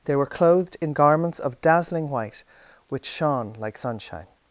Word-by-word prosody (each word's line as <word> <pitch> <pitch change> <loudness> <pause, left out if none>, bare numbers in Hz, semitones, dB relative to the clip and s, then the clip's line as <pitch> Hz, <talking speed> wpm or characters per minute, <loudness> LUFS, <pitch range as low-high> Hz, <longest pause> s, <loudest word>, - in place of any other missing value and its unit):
They 145 - -1
were 140 0 +2
clothed 175 +5 +2
in 155 -3 -4
garments 155 +3 +3
of 135 -2 -6
dazzling 165 -1 +2
white 115 -7 -7 0.4
which 135 -1 -8
shone 130 -9 -1
like 110 -1 -7
sunshine. 120 -5 -6
145 Hz, 160 wpm, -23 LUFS, 125-165 Hz, 0.4 s, garments